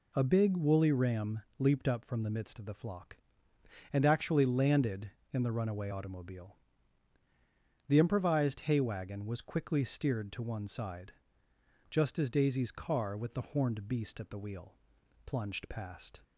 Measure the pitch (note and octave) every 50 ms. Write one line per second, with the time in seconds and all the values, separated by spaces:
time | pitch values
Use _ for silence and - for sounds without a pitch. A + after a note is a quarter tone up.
0 | _ _ _ C#3+ C3+ B2+ F3+ F#3+ G3+ G3+ F#3 F3+ D#3 D3 D#3 D#3 D#3+ D#3 C#3+ B2
1 | B2+ B2 A#2 A2 G#2+ G#2 G#2+ A2 - _ _ - C3+ C#3 C#3+ C3+ - C#3 B2 A#2
2 | - - B2 A2+ A2 G#2+ G#2+ A2+ G#2+ - - - G#2 G#2 G2+ - - A2+ F#2 F2+
3 | - _ - _ _ _ _ _ _ _ _ _ _ - - - - - - C#3+
4 | C3+ D3 D#3 D#3 - - E3 D3 C#3 B2+ B2 B2+ C3+ C#3 D3 D3 B2+ A2 F#2+ F#2+
5 | G#2+ G#2 _ _ _ _ - B2+ B2 A#2+ A2+ A#2 A2+ A2 G#2 G2+ G2+ G2+ G2 G2
6 | F#2+ F#2+ F#2 F2+ F2 F2 F#2 F2+ F2 F#2+ - _ _ _ _ _ _ _ _ _
7 | _ _ _ _ _ _ _ _ _ _ _ _ _ _ _ _ _ - C#3 D3
8 | D#3+ E3+ G3+ G3+ F3+ F3 D#3+ D#3 D3 C#3+ C3 - - - D3+ C#3+ C3 A#2 G#2 F#2+
9 | F#2 F#2 G2 G2+ G2+ G#2+ A#2 - - - - E3 - - E3 C#3+ C3 - - -
10 | - C#3+ B2 A2+ G#2 G2+ - - A#2 A#2 A2+ G#2+ G2+ G2+ - - A2+ F#2+ F2 F2+
11 | F#2 F#2+ - _ _ _ _ _ _ _ _ _ _ _ _ _ _ _ - D#3
12 | D#3 C3+ - - D3+ B2 - D3 C#3 C#3 B2+ C3 B2 - - - - - D#3+ B2+
13 | A2 G2 G2+ G#2 A#2 A#2 _ - G#2+ - - C#3+ C3+ B2 A2+ G#2 G2+ G#2 B2+ A#2+
14 | G#2+ - - - G#2 _ - G2+ G2+ G#2 G2 F2+ - - _ _ _ _ _ _
15 | _ _ _ _ _ - - B2+ G#2+ G2+ F#2+ - - _ - A#2 G2 F2+ F2+ -
16 | - - - - _ _ _